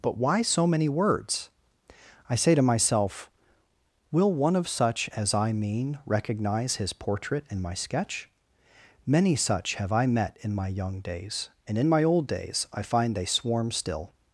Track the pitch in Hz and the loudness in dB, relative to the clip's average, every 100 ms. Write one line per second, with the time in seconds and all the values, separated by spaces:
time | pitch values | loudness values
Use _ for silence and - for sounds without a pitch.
0 | 123 107 127 196 226 - 170 156 156 143 | -2 0 2 2 2 2 4 4 2 2
1 | 202 123 - - - _ _ _ - - | 2 0 -2 -6 -6 _ _ _ -20 -20
2 | - - - 127 - 156 127 113 - 113 | -20 -20 -4 2 4 6 4 4 4 2
3 | 101 - - _ _ _ _ _ _ _ | 0 -4 -18 _ _ _ _ _ _ _
4 | _ 151 202 160 147 180 175 - 120 - | _ 2 2 2 2 2 -2 2 2 2
5 | - - 104 104 110 110 104 110 135 143 | -6 -4 0 0 0 0 -2 -2 -4 -6
6 | - 107 - 110 104 110 123 - 95 - | 0 0 0 -2 0 -2 -2 -4 -4 -4
7 | - 101 - 147 - 98 90 95 - 135 | -4 -4 -2 -6 -4 -6 -4 -6 -4 -4
8 | 208 - - _ _ _ _ - - _ | -4 -10 -12 _ _ _ _ -20 -20 _
9 | - 151 190 139 - 95 - - 98 110 | 0 4 4 2 2 0 -2 -4 0 2
10 | 127 117 95 - 107 101 95 95 95 95 | 4 2 0 -4 -4 -2 -2 -4 -4 -6
11 | 95 87 98 - - _ - 110 151 160 | -8 -8 -8 -8 -10 _ -4 0 2 2
12 | 160 175 135 90 90 - - - 104 117 | 4 2 0 -6 -4 -6 -6 -8 0 0
13 | 117 101 - - 120 117 117 - - 78 | 2 -2 -2 -2 0 -2 -2 -4 -4 -6
14 | - _ _ | -8 _ _